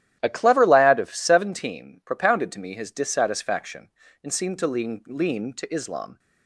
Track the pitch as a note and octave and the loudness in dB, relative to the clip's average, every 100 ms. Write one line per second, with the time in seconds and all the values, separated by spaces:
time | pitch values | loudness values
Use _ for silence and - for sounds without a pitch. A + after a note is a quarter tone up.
0 | _ _ B2 - A3+ B3 G#3+ C3+ C3+ B2 | _ _ -6 2 2 4 6 8 8 6
1 | G2 - - E3+ G3+ - B2+ D#2 C2+ - | 0 -6 4 4 2 -8 -10 -10 -18 -20
2 | _ - F#3+ A3+ A2 G2+ F#2 G2 G#2 - | _ -2 0 0 -4 -8 -12 -12 -12 -8
3 | C#3 - A2 G#2 - F#2+ - - _ _ | -4 0 -2 -2 -4 -6 -6 -18 _ _
4 | _ _ C#3+ - F#3 F#3 D#3+ B2 A2+ A2 | _ _ -10 -6 -6 -4 -4 -2 -6 -8
5 | - C#3 F3 A2+ A#2 C3+ - E3 A#2 D#2 | -12 -6 -4 -4 -8 -10 -8 -8 -8 -10
6 | G1+ - _ _ | -12 -18 _ _